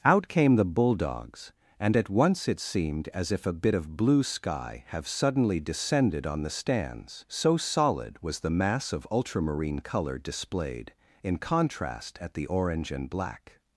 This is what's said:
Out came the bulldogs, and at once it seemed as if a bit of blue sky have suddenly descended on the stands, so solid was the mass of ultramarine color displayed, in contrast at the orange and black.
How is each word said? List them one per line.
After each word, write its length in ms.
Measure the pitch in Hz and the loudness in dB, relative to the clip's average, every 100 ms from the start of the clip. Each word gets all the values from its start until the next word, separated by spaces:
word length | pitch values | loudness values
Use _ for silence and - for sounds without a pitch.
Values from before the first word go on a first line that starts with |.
Out 240 | 139 196 - | 6 4 4
came 280 | 170 143 | 4 8
the 100 | 117 | 8
bulldogs, 880 | 92 82 120 104 78 60 58 - - _ _ _ | 6 4 2 2 0 -4 -10 -16 -20 _ _ _
and 160 | 104 | 2
at 140 | 113 101 | 2 2
once 380 | 98 165 185 - | 4 4 2 -2
it 120 | 87 | -4
seemed 480 | - 101 80 76 - | -2 0 0 -2 -4
as 220 | 90 87 | -6 -2
if 140 | 98 | -2
a 80 | 98 | -2
bit 220 | 82 110 | 0 2
of 240 | 92 78 80 | 2 -2 0
blue 260 | 113 143 | 4 4
sky 600 | 131 - 101 73 60 57 - | 2 -4 -4 -6 -8 -12 -8
have 180 | 113 - | -8 -6
suddenly 540 | - 139 135 117 87 | -2 0 2 2 2
descended 640 | 78 78 - 147 123 78 73 | -2 -6 0 2 2 2 -4
on 160 | 76 | -4
the 80 | 76 | -4
stands, 760 | - - 123 69 57 - - - | -6 -2 -2 -2 -8 -16 -20 -14
so 300 | - 160 165 | 0 2 2
solid 600 | - - 147 78 55 - | 0 2 2 0 -6 -8
was 180 | 82 76 | -8 -4
the 100 | 82 | 0
mass 440 | 85 95 123 - | 2 2 0 -2
of 120 | 76 - | -6 -2
ultramarine 680 | 117 123 104 80 76 78 73 | -4 -2 -2 -2 -2 -2 -4
color 380 | - 110 73 65 | -4 -4 -2 -6
displayed, 760 | - - - 92 73 60 - _ _ _ | -8 -8 -6 -4 -4 -8 -12 _ _ _
in 140 | 98 87 | -4 -4
contrast 800 | - 165 165 - 73 57 - - | 0 0 0 -2 -8 -8 -14 -12
at 140 | 87 | -10
the 120 | - 73 | -8 -2
orange 460 | 92 92 80 76 | 0 0 -2 -4
and 180 | 69 67 | -6 -6
black. 500 | 92 85 55 - _ _ | -6 -6 -10 -20 _ _